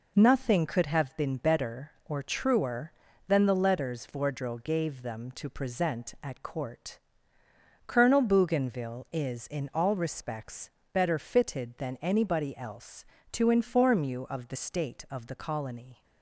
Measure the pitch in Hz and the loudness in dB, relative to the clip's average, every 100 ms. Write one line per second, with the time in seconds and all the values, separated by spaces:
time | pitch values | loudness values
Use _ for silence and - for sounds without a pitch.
0 | _ 202 226 262 - 190 156 190 151 160 | _ 6 8 6 4 2 4 0 2 0
1 | 139 - 139 131 156 160 120 120 151 _ | 0 -2 -2 0 2 2 0 -6 -14 _
2 | - 147 - - 262 240 131 120 156 _ | -8 -8 -6 -4 0 2 0 -4 -8 _
3 | _ _ - 202 202 190 190 180 131 120 | _ _ 2 4 6 4 2 2 -2 -6
4 | - 139 143 131 123 120 135 160 160 131 | -8 -2 -2 -2 -6 -6 -2 0 -2 -4
5 | 123 113 123 - - - 131 120 170 117 | -8 -8 -10 -8 -10 -6 -6 -2 -2 -2
6 | 120 - 139 127 - 160 123 123 - - | -8 -12 -12 -10 -10 -8 -8 -10 -16 -18
7 | _ _ _ _ _ _ _ _ - 240 | _ _ _ _ _ _ _ _ -2 4
8 | 247 277 240 196 175 151 127 120 117 120 | 6 6 4 4 4 0 -2 -4 -8 -10
9 | - 160 139 120 - 147 139 160 185 202 | -6 -4 -4 -6 -8 -6 -4 0 0 0
10 | 170 - - 110 - - - _ _ 190 | -4 -6 -10 -10 -12 -16 -18 _ _ -2
11 | 180 156 - 247 240 139 120 - 127 127 | 0 0 2 2 2 -4 -8 -8 -8 -4
12 | 170 214 214 165 143 131 120 101 - - | 0 0 2 0 -2 -6 -10 -12 -18 -20
13 | - _ _ - 226 233 226 254 254 214 | -20 _ _ 0 2 2 2 2 4 4
14 | 139 127 127 135 123 135 - 180 143 117 | 0 -4 -8 -10 -8 -10 -6 -4 -4 -8
15 | - 131 117 131 - 151 135 120 127 123 | -12 -12 -10 -10 -6 -4 -4 -10 -14 -20
16 | _ _ | _ _